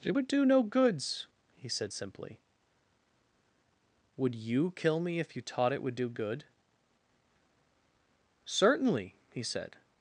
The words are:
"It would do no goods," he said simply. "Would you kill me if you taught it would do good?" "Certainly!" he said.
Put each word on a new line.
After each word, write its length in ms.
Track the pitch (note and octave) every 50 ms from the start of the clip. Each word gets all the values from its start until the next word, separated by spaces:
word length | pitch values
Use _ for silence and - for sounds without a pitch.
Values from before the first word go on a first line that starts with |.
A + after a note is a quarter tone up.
| -
"It 80 | -
would 200 | F#3 C#4 C4 -
do 160 | C#4 C#4+ C#4
no 180 | B3+ C4+ C4
goods," 640 | A#3+ G#3 - B3+ C4 B3 F#3 C#3 - - - - - _ _ _ _ _ _
he 120 | _ B2+ A#2
said 240 | - - A2 G2+
simply. 480 | - - G#2 G2 - - - - G#2+ _ _ _ _ _ _ _ _ _ _ _ _ _ _ _ _ _ _ _ _ _ _ _ _ _ _ _ _ _ _ _ _ _ _ _ _
"Would 180 | - C3 B2+ A#2+
you 380 | A2+ A2 A2+ A#2+ C3 D#3+ F#3 F3+
kill 240 | - - D#3+ D#3 E3
me 180 | F3 F3 E3+ E3+
if 160 | D#3 - -
you 80 | B2+
taught 300 | - - - - B2 B2
it 100 | C#3 -
would 120 | A#2+ C3+ A#2+
do 140 | B2 B2 A#2+
good?" 360 | A#2+ A#2+ A2 G#2 A2+ D3 - _ _ _ _ _ _ _ _ _ _ _ _ _ _ _ _ _ _ _ _ _ _ _ _ _ _ _ _ _ _ _ _ _ _ _ _ _ _ _ _
"Certainly!" 720 | - - - C4+ A3 C#4+ D#4+ C4+ B3+ E3 A2+ F#2 F#2 - _ _ _
he 140 | - B2+
said. 340 | A2+ - - F#2+ F2+ - - - _ _ _ _